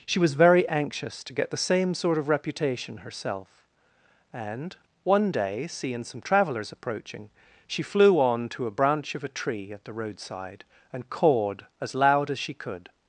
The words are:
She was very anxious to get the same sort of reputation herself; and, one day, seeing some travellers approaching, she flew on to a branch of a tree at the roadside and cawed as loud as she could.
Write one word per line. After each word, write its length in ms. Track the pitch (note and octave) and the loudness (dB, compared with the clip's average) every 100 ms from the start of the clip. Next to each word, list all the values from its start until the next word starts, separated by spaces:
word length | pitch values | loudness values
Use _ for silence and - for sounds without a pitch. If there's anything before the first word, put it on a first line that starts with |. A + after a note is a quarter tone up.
She 140 | - F#3+ | -2 2
was 140 | E3+ | 2
very 340 | C#3 E3+ F3+ - | 8 8 8 4
anxious 560 | D3+ C#3+ - B2 - | -2 -2 -6 -10 -12
to 100 | - | -8
get 180 | C3+ - | -4 -4
the 60 | D3 | -4
same 360 | - F#3 F#3 | 0 0 0
sort 240 | E3+ F3 D#3 | 0 0 0
of 100 | C#3+ | 0
reputation 720 | D3 D#3 C#3+ D3 B2 - A2+ | -2 -2 -4 -4 -4 -8 -12
herself; 500 | - - B2 G2 F#2+ _ _ _ _ _ _ _ _ | -14 -10 -6 -6 -10 _ _ _ _ _ _ _ _
and, 420 | C3 G#2+ A#2 E3+ - _ _ | -10 -8 -8 -10 -14 _ _
one 280 | - G3+ G#3 | 2 2 4
day, 360 | C3+ G2 G#2+ E3 | 0 -2 -4 -8
seeing 360 | - C#3 A#2+ | -6 -6 -6
some 180 | A#2 A#2+ | -8 -12
travellers 500 | - G3 F3+ A#2 G#2 | 2 2 2 -2 -8
approaching, 580 | - - G#2+ - - A2 _ _ _ _ | -10 -8 -8 -10 -14 -16 _ _ _ _
she 140 | - | -8
flew 380 | - G3+ G3+ E3+ | -4 6 6 8
on 300 | B2+ A#2 A#2 | 4 2 -4
to 160 | - | -4
a 60 | A#2 | -6
branch 440 | G#2 C#3 D3+ C#3+ | 2 2 2 -4
of 80 | C#3+ | -8
a 60 | C#3 | -8
tree 420 | - - A2 G2 | -6 -4 -6 -8
at 140 | G#2 | -14
the 80 | - | -12
roadside 720 | A2 A2 G2 - F#2+ F#2 G2+ - _ _ | -8 -8 -8 -12 -10 -10 -14 -20 _ _
and 180 | B2+ B2 | -14 -10
cawed 540 | - E3+ B2 G2+ G2+ - _ | 2 4 4 0 -4 -12 _
as 160 | B2+ | -8
loud 360 | C3 C#3 C#3+ C#3+ | 2 4 4 0
as 80 | C#3 | -6
she 140 | - | -8
could. 360 | - B2+ F#2 F2+ _ | -10 -10 -10 -14 _